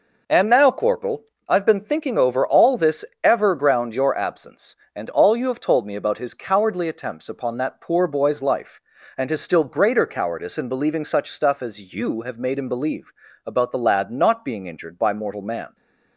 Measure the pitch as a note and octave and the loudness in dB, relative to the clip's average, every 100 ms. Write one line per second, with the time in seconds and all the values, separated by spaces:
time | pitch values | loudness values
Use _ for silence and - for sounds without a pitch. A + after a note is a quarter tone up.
0 | _ _ _ D#3+ G#3 B3 C#4+ - A#2 F2+ | _ _ _ 2 6 6 6 4 0 0
1 | F#2+ D3 _ _ - F3+ F#3+ G3+ G3 D#4 | -2 -6 _ _ 0 2 4 0 0 -4
2 | D4 G3 B2+ B2 - D3+ A#3+ A#3+ D#3+ - | 0 2 2 2 4 6 4 4 0 0
3 | - _ F#3+ A3+ G#3 D#3 C#3+ B2 A#2+ A2 | -10 _ 2 4 2 2 2 2 0 0
4 | C3+ - F#2+ - - - - - _ - | 0 0 -4 -6 -20 -16 -18 -18 _ -12
5 | G#2+ C3+ F#3 A#3 B3+ A#3 - C#3+ G#2 G2+ | -4 4 4 4 -2 -4 0 0 0 -4
6 | G#2 G#2+ A#2+ - - G3 A3 F3+ E3 - | -2 -2 -6 -10 0 0 2 -2 -6 -6
7 | B2+ D#2+ - - A#2+ A#2+ C3 _ - E3+ | -10 -10 -12 -6 -6 -4 -6 _ -4 0
8 | F3 C#3+ D3 C3+ C3+ G#2 - - _ _ | 0 2 0 0 -2 -2 -4 -20 _ _
9 | - - C3 D3+ - F3 C#3+ D3 G#3 A#3+ | -16 -8 -4 -4 2 2 2 0 2 2
10 | D#3 C3 F2 E2 F2 - B2+ C3 D3 D#3 | 0 -2 -4 -4 -6 -6 -6 -2 -2 -2
11 | D3+ D3+ - - D3 C#3 B2 G#2+ F#2 F#2+ | -2 -2 -2 -2 0 0 -6 -10 -12 -6
12 | A#3+ A2+ A#2 A#2 B2+ C#3 C3 B2 D#3 G#2+ | -4 -4 -8 -6 -4 -4 -4 -4 -2 -4
13 | - _ - _ - A2 B2 C3 A#2 G2 | -10 _ -20 _ -4 0 0 0 2 2
14 | G2 B2 F#3 A3+ - G#2+ F#2 D#2 E2 F2 | 0 0 0 0 -4 -8 -8 -12 -14 -2
15 | A2 G#2 G#2 G2+ G2 A2+ D#2 _ _ _ | -2 0 -6 -6 -6 -8 -8 _ _ _
16 | _ | _